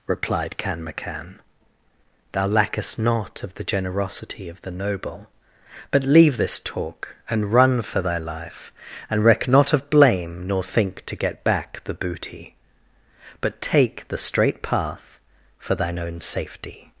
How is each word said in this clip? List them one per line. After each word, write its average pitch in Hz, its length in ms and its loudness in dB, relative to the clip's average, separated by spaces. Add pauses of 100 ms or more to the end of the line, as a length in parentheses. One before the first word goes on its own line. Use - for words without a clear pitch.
Replied 87 500 -2
Kanmakan, 85 760 -8 (960)
"Thou 98 160 0
lackest 104 500 0
not 113 460 -2
of 95 100 -10
the - 100 -10
generosity 95 880 -4
of 85 140 -14
the - 80 -8
noble! 98 560 -6 (640)
but 139 120 4
leave 143 340 8
this 98 220 0
talk - 560 -8 (140)
and 104 240 0
run 127 300 6
for - 180 -2
thy 85 160 -2
life 80 560 -10 (380)
and 107 120 2
reck 113 240 4
not 131 260 6
of 151 180 -2
blame 90 560 4
nor 95 160 0
think 98 420 -2
to - 100 -8
get - 280 -4
back - 400 -2
the 92 100 -6
booty; - 640 -8 (840)
but - 200 -4
take - 460 2
the - 100 -6
straight - 460 0
path - 560 -4 (400)
for - 160 -2
thine 87 240 -2
own 85 200 -6
safety." - 680 -6 (120)